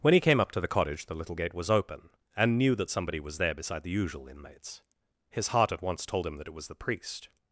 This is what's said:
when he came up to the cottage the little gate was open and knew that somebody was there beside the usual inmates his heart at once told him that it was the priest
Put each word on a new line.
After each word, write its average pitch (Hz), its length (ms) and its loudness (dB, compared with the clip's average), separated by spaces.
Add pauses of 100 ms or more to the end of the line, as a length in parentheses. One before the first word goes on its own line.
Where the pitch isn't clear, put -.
when 156 140 8
he 185 40 8
came 151 200 4
up 98 140 2
to 95 80 0
the 87 60 0
cottage 78 380 0
the - 80 -10
little 82 220 -8
gate 85 180 -4
was 87 160 -4
open 101 400 0 (260)
and 113 220 4
knew 131 180 4
that 101 160 -2
somebody 80 300 -4
was 78 200 -10
there 85 160 0
beside 76 280 -6
the 87 80 -8
usual 85 380 -4
inmates - 540 -18 (480)
his - 180 -4
heart 117 240 4
at 87 100 -6
once 90 240 -4
told 92 200 -2
him 78 100 -4
that 71 120 -10
it 78 60 -14
was 78 140 -12
the - 80 -14
priest - 540 -8 (220)